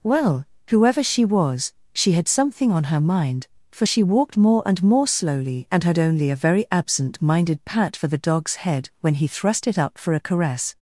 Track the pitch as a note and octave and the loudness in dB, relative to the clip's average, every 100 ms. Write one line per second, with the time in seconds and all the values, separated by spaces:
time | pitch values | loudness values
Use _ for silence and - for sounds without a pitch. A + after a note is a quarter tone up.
0 | G#3+ D4 B3+ C3+ - - - A3 A#3 B3+ | 0 0 0 -2 -6 -20 0 4 4 2
1 | C4 - A3 G3+ D3 B2+ - _ _ - | -2 0 2 2 0 -2 -8 _ _ -2
2 | G3 E3+ E3+ - C#4 - B3+ E3+ C#3+ D#3 | 0 2 0 0 -2 0 0 0 0 0
3 | D#3 F#3 C#3 B2+ - - _ - A3 - | 0 0 -2 -4 -8 -20 _ -4 -2 2
4 | F#3 G#3+ C#4+ G#3+ G#3 A3+ - F3+ G3 B3 | 2 2 0 2 4 4 0 0 4 2
5 | C#4 - E3 C#3 C3 B2+ - F3+ E3+ E3 | 2 -2 -2 -2 -4 -6 -2 0 2 2
6 | D#3+ D#3+ C#3+ C3+ D#3+ F#3+ A3 F3+ - - | 2 2 0 0 2 2 0 -2 -2 -4
7 | C3+ - D3+ D#3+ E3+ D#3 - A3 F#3+ - | -4 -2 0 2 0 -2 -4 -2 -2 -4
8 | D3+ D3 E3 D#3+ D#3+ - F#3 C#3 - _ | -4 -2 -2 -2 -4 -6 -4 -4 -6 _
9 | D#3+ C#3+ D3+ - G3 A3+ B3+ F#3 C#3 - | -2 0 -2 -2 -2 -2 -2 -2 -2 -4
10 | - D#3 - F3 E3 B2 - - _ | -2 -2 -2 -2 -2 -4 -8 -12 _